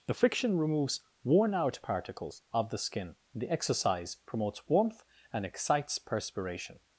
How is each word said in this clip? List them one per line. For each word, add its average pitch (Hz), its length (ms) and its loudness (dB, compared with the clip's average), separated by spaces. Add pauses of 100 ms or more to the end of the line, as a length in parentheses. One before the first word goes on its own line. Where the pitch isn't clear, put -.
The 123 60 0
friction 233 460 4
removes 156 440 0 (200)
worn 196 320 4
out 160 280 0
particles 90 600 -6 (100)
of 113 180 0
the 104 80 -4
skin, - 380 -6 (180)
the 113 160 -6
exercise 95 640 0
promotes - 520 -4
warmth 214 360 2 (280)
and 101 140 -4
excites - 520 -2
perspiration. 92 840 -6 (180)